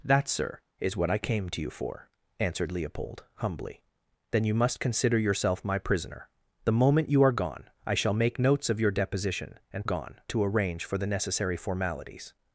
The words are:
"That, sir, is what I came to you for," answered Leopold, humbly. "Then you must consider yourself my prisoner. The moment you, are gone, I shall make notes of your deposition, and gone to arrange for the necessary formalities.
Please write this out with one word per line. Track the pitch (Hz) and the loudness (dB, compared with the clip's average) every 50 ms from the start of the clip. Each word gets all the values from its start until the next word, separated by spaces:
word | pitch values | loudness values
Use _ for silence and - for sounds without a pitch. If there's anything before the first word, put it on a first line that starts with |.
| - | 4
"That, | - 135 139 143 | 4 2 2 4
sir, | - - - 71 - - - _ _ _ _ | 0 -2 -2 -2 -4 -4 -12 _ _ _ _
is | - 95 95 | -4 -2 0
what | 101 85 82 | 0 0 2
I | 95 | 0
came | 107 - - 113 107 95 87 | -2 0 -2 -2 -2 -2 -4
to | - - | -6 -4
you | 78 62 | -6 -6
for," | - - - 60 50 - - _ _ _ _ _ _ - | -6 -6 -6 -6 -6 -10 -16 _ _ _ _ _ _ -2
answered | 110 90 82 - 90 80 | -2 -2 0 -2 -4 -2
Leopold, | 90 90 78 73 _ - - - - - - _ _ | -2 -4 -4 -4 _ -6 -6 -6 -8 -14 -18 _ _
humbly. | - - 98 85 - - 50 - - _ _ _ _ _ _ _ _ _ _ | -4 -4 -4 -4 -4 -8 -10 -10 -14 _ _ _ _ _ _ _ _ _ _
"Then | - 110 110 | 0 2 2
you | 110 107 | 2 4
must | 113 120 123 - - | 4 2 2 0 -2
consider | - 131 113 - - 117 117 113 | -2 -2 0 2 2 2 2 4
yourself | 110 104 98 - - 98 92 - - | 2 2 0 2 2 0 0 0 -2
my | 101 98 | -4 -4
prisoner. | 95 - - 101 87 - - - - - _ _ _ _ _ _ _ - | -2 0 0 0 0 0 -6 -12 -14 -16 _ _ _ _ _ _ _ 0
The | 117 | 2
moment | 110 117 127 139 143 156 156 - | 4 6 6 6 6 4 2 4
you, | 143 139 | 4 6
are | 135 135 | 6 6
gone, | 123 110 92 78 62 - - - _ _ _ | 4 2 -2 -4 -4 -10 -16 -18 _ _ _
I | - 104 | -2 -2
shall | - - 110 101 | 0 2 2 2
make | 110 117 120 - - | 4 2 2 2 2
notes | 123 135 143 139 - - | 4 4 4 2 2 -2
of | 110 107 | 0 2
your | 110 104 | 2 2
deposition, | 95 104 98 - - 95 104 98 90 - - - - - _ _ | 2 0 -2 0 -2 -2 -2 -2 -4 -4 -8 -10 -14 -20 _ _
and | - 98 | -8 -6
gone | 104 - 92 82 64 62 - - _ - | -4 -2 -4 -4 -6 -10 -16 -16 _ -4
to | - 113 101 | 0 0 0
arrange | 98 101 110 101 92 85 82 - | 2 2 2 0 0 -2 -6 -6
for | - - 95 | -4 -4 -2
the | 98 | -2
necessary | 101 101 95 - 101 - - 104 92 90 | -2 -2 -2 -2 -4 -2 -2 -2 -2 -2
formalities. | 82 - 101 92 92 95 90 80 69 76 - - - - - _ _ _ _ | -4 -4 -4 -2 -2 -2 -4 -4 -6 -10 -14 -16 -16 -18 -20 _ _ _ _